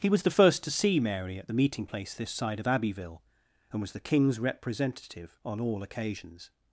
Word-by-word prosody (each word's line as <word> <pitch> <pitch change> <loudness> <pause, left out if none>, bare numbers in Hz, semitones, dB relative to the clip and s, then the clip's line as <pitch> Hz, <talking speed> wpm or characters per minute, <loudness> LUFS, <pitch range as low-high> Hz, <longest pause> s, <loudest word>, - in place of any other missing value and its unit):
He 200 - +3
was 205 0 +3
the 185 - +3
first 180 -2 +7
to 155 - -5
see 175 +1 +3
Mary 95 -4 -3
at 95 - -15
the 115 - -7
meeting 130 -4 +1
place 100 -2 -8
this 115 -2 -6
side 110 -3 -3
of 110 - -8
Abbeville, 100 -10 -2 0.5
and 105 - -4
was 100 - -6
the - - -10
king's 135 -6 +3
representative 125 -8 -4
on 105 +1 -6
all 110 -4 -3
occasions. 95 -6 -8
115 Hz, 205 wpm, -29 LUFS, 100-140 Hz, 0.5 s, first